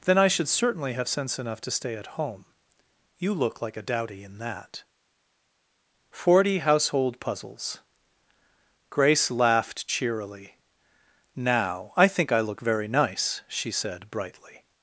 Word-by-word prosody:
Then 185 +1 +5
I 195 0 +8
should 170 -5 +1
certainly 170 - +1
have 125 +1 -4
sense 135 -4 -2
enough 115 -4 -7
to - - -7
stay 120 -4 -2
at 105 -1 -13
home. 115 - -6 0.7
You 195 +3 -1
look 130 -9 -2
like 110 -2 -6
a 110 - -8
dowdy 115 -4 -4
in 100 +1 -17
that." 115 -2 -9 1.3
Forty 195 +2 +4
Household 145 -6 +2
Puzzles. - - -7 1.1
Grace 145 +2 +5
laughed 120 -2 +2
cheerily. 100 -5 -4 0.8
"Now, 115 -8 -1
I 180 +2 +9
think 175 -7 0
I 115 - +5
look 110 -2 -4
very 110 -2 0
nice," 140 +6 +1
she - - -4
said, 90 +4 -4
brightly. - - -10
120 Hz, 140 wpm, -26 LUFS, 110-150 Hz, 1.3 s, I